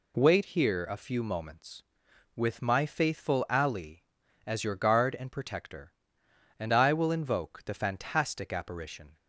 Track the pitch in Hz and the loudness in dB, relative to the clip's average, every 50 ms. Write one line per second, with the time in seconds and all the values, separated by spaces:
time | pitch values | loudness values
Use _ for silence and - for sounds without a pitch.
0 | _ _ _ 120 131 156 175 202 - - - 175 147 110 95 90 85 82 101 - | _ _ _ 4 6 6 6 6 2 0 0 0 2 2 2 -2 -4 -6 -8 -10
1 | - - 127 120 117 107 95 85 80 78 80 - - - - - _ _ _ _ | -8 -4 -4 -4 -2 -2 -4 -4 -6 -8 -16 -16 -18 -18 -18 -18 _ _ _ _
2 | _ _ _ _ _ _ _ - 117 117 - - 127 120 120 135 151 147 - - | _ _ _ _ _ _ _ -2 -2 -2 -2 -2 0 2 2 2 2 -2 0 0
3 | 165 156 156 - - - 139 131 - - 120 135 143 143 117 95 82 78 80 _ | 0 0 0 -2 -2 0 0 0 2 2 2 2 2 2 0 -4 -8 -10 -16 _
4 | _ _ _ _ _ _ _ _ _ 107 113 110 - 107 101 95 - 110 110 117 | _ _ _ _ _ _ _ _ _ -6 -4 -2 -2 -4 -4 2 4 4 6 6
5 | 123 135 - - 131 127 - 143 131 - 104 87 - - - 76 71 - _ _ | 4 2 -2 -6 -10 -8 -8 -10 -8 -6 -8 -10 -10 -10 -16 -16 -16 -16 _ _
6 | _ _ _ _ _ _ _ _ _ _ _ _ 110 110 117 117 131 139 156 160 | _ _ _ _ _ _ _ _ _ _ _ _ -2 2 4 6 6 6 4 2
7 | 165 160 165 165 156 127 113 92 80 - - - _ - 104 - 110 98 95 - | 2 0 0 -2 -2 -2 -2 -2 -2 -6 -14 -12 _ -10 -6 -4 -4 -4 -4 -6
8 | - - - 156 143 - - - 95 _ 95 87 85 - 87 85 80 78 - - | -10 -2 0 0 0 0 -6 -8 -6 _ -6 -6 -6 -6 -10 -10 -8 -10 -12 -16
9 | 80 73 76 _ _ | -18 -20 -20 _ _